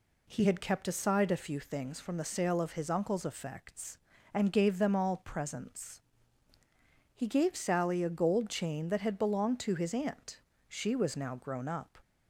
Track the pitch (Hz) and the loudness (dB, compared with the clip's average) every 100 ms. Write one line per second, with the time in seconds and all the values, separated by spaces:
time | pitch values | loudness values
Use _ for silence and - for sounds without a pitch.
0 | _ _ _ - 202 180 - 190 - - | _ _ _ 4 4 4 0 -2 -2 -2
1 | 208 196 196 180 - 143 - 143 131 151 | 2 2 4 2 -2 -6 -4 -6 -6 -8
2 | - 175 151 - 180 175 165 - 151 175 | -6 -4 -2 0 2 2 0 -4 -2 -2
3 | 202 190 160 - 127 127 - - - - | 0 -2 -2 -6 -10 -10 -14 -14 -14 -14
4 | _ _ - 202 202 208 202 185 208 196 | _ _ -6 2 4 6 4 4 2 4
5 | 190 180 - 156 147 131 - - - - | 2 -2 -4 -6 -6 -8 -12 -14 -16 -16
6 | _ _ _ _ _ _ _ _ _ _ | _ _ _ _ _ _ _ _ _ _
7 | _ _ 226 277 349 - - 175 175 180 | _ _ 0 4 2 0 0 2 2 2
8 | 170 170 170 202 220 - 165 151 165 202 | 0 2 4 4 0 -2 -2 -2 -2 0
9 | 214 196 214 202 214 247 - 170 170 240 | 0 0 0 2 0 0 0 0 0 0
10 | 190 - - - _ _ _ - 208 254 | -4 -6 -16 -18 _ _ _ -4 -2 2
11 | 175 139 131 127 - 127 131 165 - - | 0 0 -6 -6 -6 -6 -4 -6 -8 -20
12 | _ _ | _ _